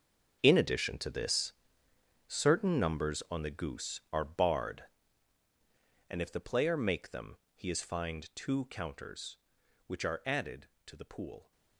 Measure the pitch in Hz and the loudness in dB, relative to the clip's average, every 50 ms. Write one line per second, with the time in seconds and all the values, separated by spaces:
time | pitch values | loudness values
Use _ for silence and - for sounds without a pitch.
0 | _ _ _ _ _ _ _ _ - 131 175 175 90 - 67 - - - - 71 | _ _ _ _ _ _ _ _ 8 8 8 8 6 4 0 -2 -2 -4 -4 -4
1 | - 76 - 62 58 - - - - - _ _ _ _ _ _ _ _ _ _ | -6 -6 -4 -4 -2 0 0 -2 -2 -4 _ _ _ _ _ _ _ _ _ _
2 | _ _ _ _ _ _ - - - 143 165 - - 190 175 135 92 80 80 73 | _ _ _ _ _ _ -8 4 6 6 6 6 4 2 4 4 4 2 2 2
3 | 76 76 76 - - _ 85 80 78 76 73 - 87 73 62 - - - - - | 0 0 -2 -4 -6 _ -4 -4 -2 -4 -4 -4 -4 -4 -4 -6 -8 -8 -10 -10
4 | _ _ - 78 78 73 80 - 92 87 78 69 58 55 53 - - - _ _ | _ _ 0 0 0 0 2 2 4 4 4 2 -2 -4 -8 -10 -16 -20 _ _
5 | _ _ _ _ _ _ _ _ _ _ _ _ _ _ _ _ _ _ _ _ | _ _ _ _ _ _ _ _ _ _ _ _ _ _ _ _ _ _ _ _
6 | _ _ - 87 85 - - 87 - - - - 143 165 170 151 117 98 87 78 | _ _ -2 -2 -2 -2 -4 -8 -6 0 2 2 2 2 2 2 2 2 0 0
7 | - - - 62 55 53 - _ _ _ _ _ - 90 85 - - - 90 85 | -2 -10 -10 -10 -10 -10 -16 _ _ _ _ _ -4 -2 -2 -2 -4 -4 -4 -2
8 | 85 85 80 78 76 - _ - - - 135 139 131 135 - - 87 78 67 - | -2 -2 -4 -6 -8 -12 _ -8 -4 -2 -2 -2 -2 -4 -6 -6 -6 -6 -6 -10
9 | - 50 - - - - - _ _ _ _ _ _ _ _ _ _ - 95 - | -12 -12 -12 -10 -12 -12 -14 _ _ _ _ _ _ _ _ _ _ -8 -6 -2
10 | - 85 82 - - 131 139 143 - - 64 71 - _ _ _ _ - - 76 | -2 -2 -2 -2 -2 -2 -2 -2 -4 -6 -10 -12 -16 _ _ _ _ -20 -14 -14
11 | - _ - - 95 69 52 52 - _ _ _ _ _ _ | -14 _ -8 -8 -8 -8 -10 -14 -16 _ _ _ _ _ _